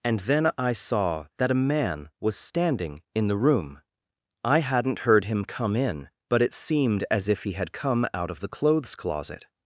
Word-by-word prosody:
And 115 -4 0
then 150 +9 +3
I 125 -1 0
saw 95 -8 0
that 125 0 +1
a - - +3
man 130 - 0
was 110 -1 -1
standing 110 - -1
in 110 -1 +1
the 100 0 0
room. 100 - +1 0.6
I 140 +7 +4
hadn't 130 -3 0
heard 110 -5 +5
him 105 -1 -2
come 110 -2 -3
in, 95 - -2 0.2
but 120 0 +4
it 120 - +2
seemed 130 -10 +2
as 105 -1 +1
if 105 -2 +1
he 100 - -3
had 95 -1 -5
come 120 -4 0
out 90 -1 -4
of - - -11
the 100 - -6
clothes 150 +1 +1
closet. 75 -2 -6
110 Hz, 195 wpm, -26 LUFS, 95-130 Hz, 0.6 s, heard